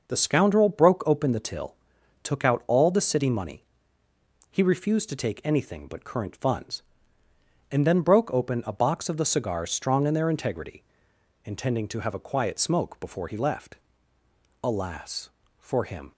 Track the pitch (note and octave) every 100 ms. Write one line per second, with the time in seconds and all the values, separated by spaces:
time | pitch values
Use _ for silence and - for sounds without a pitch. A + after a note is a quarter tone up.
0 | _ A2+ - D3+ G3+ G#3 G#3 - E3 F#3
1 | - D3 C#3+ A2 - D#2+ C#2+ _ _ _
2 | _ _ - C#3 C3+ A#2+ - B2 E3 F#3+
3 | - D3+ C3+ A2+ E2 C#2 _ _ _ _
4 | _ _ _ _ _ - F#3 F3 - A3
5 | - C3+ A#2 - D3+ D3+ - D#2+ C#2+ D#2+
6 | - B2+ G2 - C3+ F#2 - - _ _
7 | _ _ _ _ _ _ _ C#3 D3 F3+
8 | E3+ G#3 A3+ B2+ B2 A#2+ A2+ G2+ B2 D#3+
9 | - D#3+ D3+ D#3 G#2 E2+ E2+ - C3+ C3+
10 | D3 D#3 D#3+ D#3 A#2+ E2 - - _ _
11 | _ _ _ _ - G2+ C3 A#2 G#2 A2+
12 | G#2 G2 - C#3 A2 - - E3 A#2 -
13 | F2 - E2+ G#2+ C#3 A#2 - - _ _
14 | _ _ _ _ _ _ B2+ G#2 F#2 D2+
15 | - - - _ _ _ - B2+ G#2+ F2+
16 | C#2+